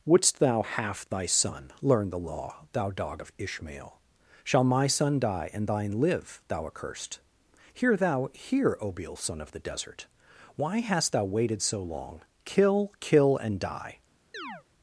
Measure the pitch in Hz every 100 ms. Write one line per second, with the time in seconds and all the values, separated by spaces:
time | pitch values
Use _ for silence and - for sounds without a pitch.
0 | - 180 - - 139 113 101 - 107 101
1 | - 98 90 - 101 78 67 - 139 120
2 | 98 87 85 78 - - - 127 101 95
3 | 82 76 82 - 98 - 80 71 - -
4 | _ _ _ - - 135 127 127 135 -
5 | 147 143 120 92 80 104 104 104 104 104
6 | 160 123 - - _ 85 78 - - -
7 | - - _ _ _ _ - - 254 196
8 | 185 135 131 - - 269 170 95 104 87
9 | 78 76 - 80 76 - - 71 - -
10 | - _ _ - - - 147 220 233 180
11 | - 127 98 104 117 110 - 104 87 76
12 | 67 80 - _ - - 196 202 202 _
13 | - 156 139 135 110 95 - - - -
14 | _ _ _ - 1077 719 _ _